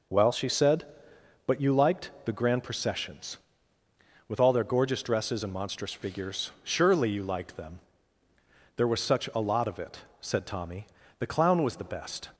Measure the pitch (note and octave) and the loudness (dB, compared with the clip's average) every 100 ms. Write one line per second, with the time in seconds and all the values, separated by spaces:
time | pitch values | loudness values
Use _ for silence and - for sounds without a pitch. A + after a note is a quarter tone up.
0 | _ G2 A2 - C3 - C#3+ E3 - - | _ 4 4 2 -4 2 4 2 -2 -20
1 | - - _ _ - C#3 C#3 C3+ D3 F3+ | -20 -20 _ _ -2 0 2 6 4 2
2 | - - - G#2 A#2+ B2 - - A2 F#2+ | -6 -8 -6 0 2 2 -2 -4 -4 -4
3 | - D2 - - _ _ _ _ _ _ | -8 -12 -14 -16 _ _ _ _ _ _
4 | _ _ _ G#2+ B2+ B2 G2+ B2 C3+ B2 | _ _ _ 4 6 6 2 2 2 0
5 | - A2+ - A2+ G2+ F#2 G2 - G2 - | 0 0 0 -4 -4 -4 -6 -6 -10 -6
6 | G2+ F#2+ F#2+ F#2+ - - - - F3 F3+ | -8 -6 -8 -8 -10 -12 -6 2 4 4
7 | A#2 G2+ F#2+ F2+ F2+ - D#2 F2+ _ _ | 2 0 -2 -4 -6 -12 -12 -14 _ _
8 | _ _ _ _ _ _ _ - A#2+ A2+ | _ _ _ _ _ _ _ -2 0 0
9 | - C3 - A#2 G#2 A2 A2+ F#2 E2 - | 2 0 0 -4 0 0 0 -4 -10 -12
10 | - _ - G2+ F#2 F#2+ F2 F2+ - _ | -20 _ -4 -4 -2 -8 -8 -10 -14 _
11 | - _ - - E3+ F3 C3+ - F#2 F2+ | -20 _ -4 2 4 4 0 -2 -10 -10
12 | - - - | -10 -14 -14